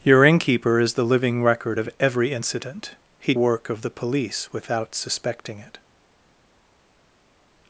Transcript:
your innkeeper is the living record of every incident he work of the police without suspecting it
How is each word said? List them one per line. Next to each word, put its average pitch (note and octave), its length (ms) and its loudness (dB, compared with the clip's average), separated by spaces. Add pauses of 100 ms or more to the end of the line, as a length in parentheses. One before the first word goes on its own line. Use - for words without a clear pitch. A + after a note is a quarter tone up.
your C3+ 220 8
innkeeper B2+ 540 4
is A#2 160 0
the B2+ 80 0
living A#2+ 400 0
record A#2 360 0
of A2+ 120 -6 (100)
every B2 320 0
incident B2+ 640 -8 (240)
he C#3 160 0
work A#2+ 340 0
of A2 140 -6
the A#2+ 80 -6
police B2 600 -6
without A2+ 440 -6
suspecting - 640 -8
it G2+ 180 -20 (1900)